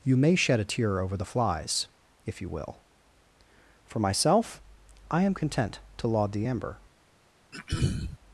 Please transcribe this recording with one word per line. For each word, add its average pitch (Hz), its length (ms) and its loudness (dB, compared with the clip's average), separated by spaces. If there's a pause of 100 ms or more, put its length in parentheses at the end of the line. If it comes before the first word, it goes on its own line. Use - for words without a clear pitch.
You 131 140 4
may 151 180 6
shed 135 240 2
a 104 60 0
tear 104 340 0
over 92 160 -2
the - 160 -6
flies, 98 560 -2 (380)
if - 140 -8
you 87 80 -8
will. 76 340 -10 (1040)
For - 140 -6
myself, 151 640 2 (500)
I 185 120 2
am 196 120 2
content 139 460 -2 (180)
to 123 100 -2
laud 104 240 2
the 104 140 -2
amber. 120 360 -4 (1500)